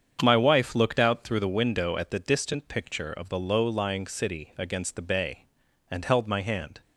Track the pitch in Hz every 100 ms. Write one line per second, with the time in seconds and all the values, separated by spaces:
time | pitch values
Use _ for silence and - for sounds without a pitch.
0 | _ - 120 117 131 147 123 120 113 -
1 | 117 117 - 113 98 98 120 95 87 82
2 | 87 101 - 139 - 147 _ 113 - -
3 | 78 - 90 92 92 107 117 107 101 98
4 | 95 - 107 82 73 - 90 95 90 -
5 | 85 95 80 - _ _ _ _ _ 90
6 | - 127 107 101 98 101 76 - _